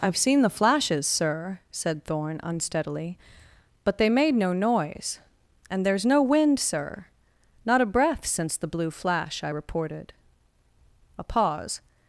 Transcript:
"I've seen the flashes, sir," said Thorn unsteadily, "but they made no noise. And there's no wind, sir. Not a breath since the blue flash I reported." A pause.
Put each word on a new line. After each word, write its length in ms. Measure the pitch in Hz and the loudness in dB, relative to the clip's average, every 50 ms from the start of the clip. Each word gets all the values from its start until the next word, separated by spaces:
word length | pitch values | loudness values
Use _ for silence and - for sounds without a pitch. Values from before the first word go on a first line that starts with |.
| - | 0
"I've 140 | 185 170 | 0 0
seen 240 | - - 254 277 285 | 0 2 4 4 4
the 80 | 254 202 | 4 2
flashes, 560 | - - 208 226 277 302 269 - 170 143 147 | 2 2 4 4 4 4 2 0 -2 -2 0
sir," 540 | - - - 170 156 151 160 165 185 190 180 _ _ | -2 0 0 0 0 -2 -4 -6 -10 -10 -12 _ _
said 360 | - - - 170 160 151 _ | -12 -4 -4 -4 -4 -4 _
Thorn 340 | - 160 151 151 156 160 - | -4 -4 -4 -2 -4 -6 -6
unsteadily, 760 | - 170 170 165 - - - 160 151 151 147 147 160 170 180 _ - - - - - - - _ _ _ _ _ _ | -6 -6 -4 -4 -4 -2 -2 -4 -4 -2 -6 -6 -6 -8 -10 _ -18 -20 -20 -20 -20 -20 -20 _ _ _ _ _ _
"but 160 | 202 - - | -2 2 2
they 100 | 220 214 | 2 4
made 240 | 233 262 294 311 269 | 4 4 4 4 4
no 180 | 226 196 185 | 2 2 2
noise. 680 | 180 185 196 226 240 208 151 151 - - - - - - _ _ _ _ _ _ _ _ _ - | 0 0 2 2 2 0 0 -2 -8 -10 -10 -10 -10 -10 _ _ _ _ _ _ _ _ _ -6
And 160 | 190 190 185 | -4 0 2
there's 200 | 196 196 196 196 | 2 2 2 4
no 160 | 240 277 294 | 4 4 4
wind, 360 | 277 247 294 311 311 294 285 | 4 4 4 4 6 4 4
sir. 500 | 254 - - - 151 143 - - 196 180 _ _ _ _ _ _ _ _ _ _ _ _ | 2 0 -4 -4 -4 -6 -8 -12 -14 -16 _ _ _ _ _ _ _ _ _ _ _ _
Not 160 | 226 240 254 | 0 2 2
a 40 | 247 | 2
breath 400 | 208 185 240 277 330 285 - - | 2 2 2 2 2 0 -2 -4
since 300 | - - - 165 160 - | -4 -4 -2 -2 -4 -4
the 120 | - - | -6 -6
blue 240 | 156 170 170 165 160 | -6 -4 -4 -4 -4
flash 520 | 156 - - 185 175 165 156 156 - - - | -6 -4 -4 -2 -2 -2 -4 -6 -10 -8 -6
I 60 | |
reported." 680 | 151 147 151 - - - 165 160 156 156 156 - - _ _ _ _ _ _ _ _ _ _ _ _ _ _ _ _ _ _ _ _ _ | -6 -6 -8 -8 -6 -6 -6 -6 -6 -8 -12 -14 -16 _ _ _ _ _ _ _ _ _ _ _ _ _ _ _ _ _ _ _ _ _
A 60 | - 175 | -14 -10
pause. 560 | - - 233 214 170 151 156 - - - - _ _ _ _ _ | -2 0 2 2 2 0 -4 -8 -10 -10 -12 _ _ _ _ _